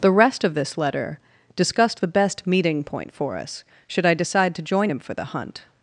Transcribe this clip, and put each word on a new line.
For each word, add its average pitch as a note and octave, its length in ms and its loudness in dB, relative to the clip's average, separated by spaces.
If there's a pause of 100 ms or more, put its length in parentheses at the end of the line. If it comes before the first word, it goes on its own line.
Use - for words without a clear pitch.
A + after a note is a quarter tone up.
The G3 100 6
rest A3 320 4
of E3 120 0
this D3 240 -4
letter C#3 400 -4 (360)
discussed - 460 0
the F#3 60 0
best G3 400 0
meeting E3+ 360 2
point - 300 -10
for B2+ 240 -4
us - 260 -12 (220)
should F3+ 200 -2
I E3+ 100 6
decide F3+ 400 0
to E3+ 80 -8
join F#3+ 280 0
him C#3 120 -4
for - 120 -12
the - 120 -6
hunt. - 380 -10 (200)